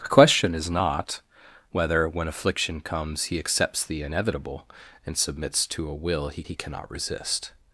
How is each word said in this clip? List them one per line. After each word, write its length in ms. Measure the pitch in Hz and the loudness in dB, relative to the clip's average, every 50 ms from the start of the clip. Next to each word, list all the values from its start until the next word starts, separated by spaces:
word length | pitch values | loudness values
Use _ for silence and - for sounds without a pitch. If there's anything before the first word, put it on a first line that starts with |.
| - | -4
The 60 | - | 8
question 460 | - 139 143 156 - - - 95 82 | 10 10 10 10 8 2 2 0 0
is 140 | 80 78 87 | -2 -2 0
not, 520 | 85 87 92 80 71 73 - - - - _ _ _ - - - - - _ _ | 2 2 2 2 2 0 -2 -4 -10 -10 _ _ _ -20 -20 -20 -20 -20 _ _
whether, 380 | - 90 85 80 82 82 82 80 | 0 0 2 4 4 4 4 2
when 200 | 85 87 82 80 | 0 -2 -2 -2
affliction 520 | 78 - - 98 90 - - - 82 78 | -4 0 0 0 0 0 -2 -4 -4 -8
comes, 440 | - - 82 80 78 78 76 - - | -6 -4 -4 -2 -2 -4 -4 -4 -4
he 140 | - 87 82 | -2 -4 -4
accepts 460 | - - - - 98 - - - - | -2 -2 2 2 2 0 0 -4 -4
the 180 | - 80 76 | -4 -4 -6
inevitable 640 | 71 71 78 90 107 110 - - 71 - - - - _ - - - - - - _ | -4 -2 -2 0 0 0 -2 -4 -8 -8 -10 -12 -14 _ -20 -20 -20 -20 -20 -14 _
and 120 | 82 80 | -6 -2
submits 500 | - - - 73 73 73 - - - - | -2 -2 -2 -2 -6 -6 -2 -2 -2 -2
to 200 | - - - 80 | -2 -4 -6 -6
a 80 | 73 71 | -6 -6
will 340 | 73 78 87 85 76 73 71 | -4 -2 -2 0 0 -2 -4
he 140 | - - | -6 -8
he 140 | 82 - 85 | -10 -10 -10
cannot 360 | - - 78 73 - - - | -10 -8 -10 -10 -10 -10 -10
resist. 600 | - - - - - - - - - - - - - - _ _ | -8 -8 -6 -6 -6 -8 -4 -4 -6 -6 -6 -10 -18 -20 _ _